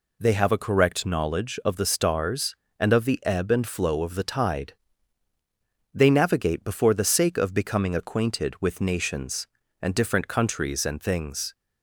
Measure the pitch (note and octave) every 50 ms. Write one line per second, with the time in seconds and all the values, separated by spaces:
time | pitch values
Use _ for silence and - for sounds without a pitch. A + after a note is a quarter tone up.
0 | _ _ _ _ G2+ A2+ G#2 G2+ G2+ G2 A2 G2+ - - G2+ F#2+ F2+ F2+ - -
1 | - F#2+ F2 D#2+ D#2 D#2 D#2+ F2+ A#2 B2+ - - - G#2 F#2 F#2+ G2 - - -
2 | - F2 D#2+ D#2+ D#2 F2 A#2+ C#3+ - - - _ _ _ _ _ G#2 G#2 A2+ A#2
3 | A2+ C3 B2+ - - - F#2+ F2+ F2+ G2+ A#2 B2 A#2 - - - F#2 E2 D2+ D2+
4 | E2+ E2+ F2 F#2+ - - - C3+ B2 G2 D2+ C#2 C#2 - _ _ _ _ _ _
5 | _ _ _ _ _ _ _ _ _ _ _ _ _ _ _ _ _ _ _ -
6 | C3+ C#3 C#3 C#3+ D#3+ F3+ F3+ C3+ - E2+ E2 - _ G#2+ G2+ - A#2+ A2+ G#2+ G2
7 | G2+ - - - E3+ F3 F3 - G2 F#2+ F#2+ G#2 G2 - - G#2 G2 F#2 F2 E2
8 | - - - A2 A2+ A#2 A2 - D2+ C2+ - - F#2+ F2+ - - G2 F#2+ F2+ F2
9 | - - - C#2 C2 B1+ - - - _ _ _ _ _ _ _ - F#2 F#2+ -
10 | A2+ - - G2 - - - A#2 A2+ A2 - - D#2 C#2 C#2 C#2+ - D2+ D2 D2
11 | - G#2+ F#2 E2+ D#2 D2 C2+ - - - _ _ _ _ _ _